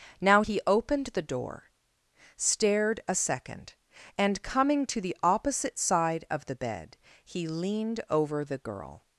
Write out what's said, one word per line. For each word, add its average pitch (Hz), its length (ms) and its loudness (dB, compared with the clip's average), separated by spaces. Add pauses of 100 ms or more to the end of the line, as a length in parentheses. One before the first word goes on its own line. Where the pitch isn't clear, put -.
(180)
Now 202 220 8
he 208 260 0
opened 196 420 2
the - 140 -2
door, 127 500 -8 (640)
stared 214 720 2
a 190 80 0
second, - 600 -6 (420)
and 202 280 0
coming 277 440 2
to - 140 -4
the 180 220 -4
opposite 220 560 0
side 165 500 0
of 151 180 -4
the 135 80 -6
bed, 107 420 -8 (260)
he 170 240 -6
leaned 214 640 -4
over 151 360 0
the 139 140 -6
Girl. 113 460 -10 (140)